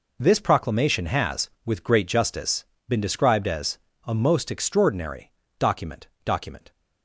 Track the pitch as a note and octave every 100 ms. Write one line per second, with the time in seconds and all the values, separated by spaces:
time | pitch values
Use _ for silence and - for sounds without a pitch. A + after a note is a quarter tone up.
0 | _ _ C3 G#3+ - C#3+ - A2 C#3+ -
1 | E2 C3+ G2+ C2 - _ - G#2 - A2+
2 | F2+ A#2 A2 D#2 C#2 - _ _ - A#2+
3 | G2+ - C3+ A2 G2 D#2+ C#2+ - _ _
4 | - A2 B2+ E3 - - - G3+ F#3+ F#2+
5 | D#2 C2+ - _ _ _ A#2+ - E2+ C#2
6 | - _ - F2+ - C2+ - _ _ _